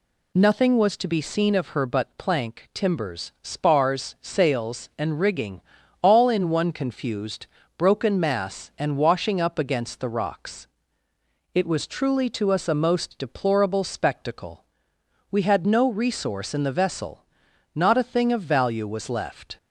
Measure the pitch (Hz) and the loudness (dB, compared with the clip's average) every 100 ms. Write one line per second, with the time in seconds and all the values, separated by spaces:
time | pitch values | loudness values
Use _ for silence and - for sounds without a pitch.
0 | _ _ _ 180 208 214 254 247 208 - | _ _ _ 4 4 4 2 4 2 0
1 | 170 165 - - 208 196 156 151 131 131 | -4 -4 -2 0 2 0 -2 -4 0 -2
2 | 120 - - 160 113 - - - 190 151 | -2 -6 -2 -2 -2 -10 -16 -4 -2 -2
3 | 101 85 - _ - - 180 147 131 135 | -4 -8 -14 _ -16 0 2 4 2 -2
4 | - - - - 170 131 113 123 - - | -8 -16 -6 2 2 2 -4 -8 -14 -6
5 | 156 151 202 170 104 92 _ _ _ _ | -4 0 -2 -2 -6 -8 _ _ _ _
6 | 185 220 247 220 175 165 170 - 131 - | 6 6 6 2 0 0 0 -2 -6 -4
7 | 127 104 107 - - _ _ - 180 208 | -6 -4 -6 -10 -16 _ _ 0 2 2
8 | 220 196 160 120 95 - - - 147 139 | 2 2 0 -2 -4 -10 -18 -6 -4 2
9 | 151 175 - 190 170 170 131 127 117 - | 2 2 0 -2 -2 -2 -2 -2 -4 -6
10 | 123 113 95 - - - - _ _ _ | -4 -2 -4 -6 -18 -18 -20 _ _ _
11 | _ _ _ _ _ 185 175 156 - - | _ _ _ _ _ -4 0 -2 -4 -2
12 | 269 269 254 - 196 190 - 151 165 175 | 0 0 -2 -2 0 0 0 0 0 0
13 | - - 131 - 196 196 202 196 185 - | -4 -10 -12 -4 0 2 2 0 -4 -2
14 | 156 - - - 85 82 _ _ _ _ | -2 -2 -10 -10 -14 -14 _ _ _ _
15 | _ _ _ 202 185 202 190 220 254 208 | _ _ _ 0 2 2 4 2 2 0
16 | 247 - 123 98 98 147 143 135 190 - | -4 -2 -6 -6 -4 -2 -2 0 -2 -4
17 | 85 - _ _ _ _ _ 151 185 233 | -10 -12 _ _ _ _ _ 0 2 2
18 | 233 240 240 233 151 143 123 113 107 107 | 2 0 0 0 2 2 2 0 -4 -6
19 | - 117 82 - - - _ | -4 -4 -6 -12 -18 -18 _